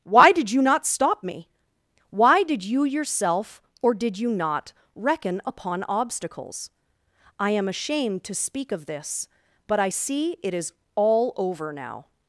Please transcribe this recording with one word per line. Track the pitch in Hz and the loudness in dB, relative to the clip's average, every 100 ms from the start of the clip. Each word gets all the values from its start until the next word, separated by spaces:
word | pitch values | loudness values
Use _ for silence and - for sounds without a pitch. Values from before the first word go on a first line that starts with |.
'Why | - 220 311 | 6 8 8
did | 339 214 | 8 2
you | 254 | 2
not | 262 294 | 4 2
stop | - - 277 403 | 0 0 0 0
me? | 180 - - _ _ _ _ _ _ | -6 -10 -16 _ _ _ _ _ _
Why | 196 233 349 | 4 6 6
did | 339 262 | 4 -2
you | 185 254 | -2 0
yourself | 285 285 294 - 185 175 220 - _ _ | 0 -2 -4 -2 0 0 -4 -16 _ _
or | 240 | 0
did | 214 233 190 | 2 -2 -2
you | 240 | -2
not | 208 160 147 - _ _ | -2 -2 -4 -6 _ _
reckon | - 240 320 190 185 | -6 -4 -2 -4 -6
upon | - - 185 175 | -8 -10 -8 -6
obstacles? | - 202 240 - - - - - - _ _ _ _ _ _ - | -4 -4 -4 -6 -10 -12 -14 -14 -16 _ _ _ _ _ _ -6
I | 202 | -2
am | 208 190 | 0 -2
ashamed | 180 - 302 240 190 | -4 -4 -2 -2 -4
to | - | -6
speak | 185 - 269 277 | -6 -6 -6 -6
of | 185 | -8
this | 151 151 - - - _ _ _ - | -8 -10 -8 -8 -10 _ _ _ -4
but | 208 | 0
I | 196 | 0
see | - - 277 330 339 | -2 -4 -2 -2 -4
it | 196 | -4
is | 175 160 _ _ - | -4 -6 _ _ 0
all | 214 220 247 - | 2 2 0 -2
over | 185 170 156 | -4 -4 -8
now. | 143 123 110 - _ | -8 -10 -12 -16 _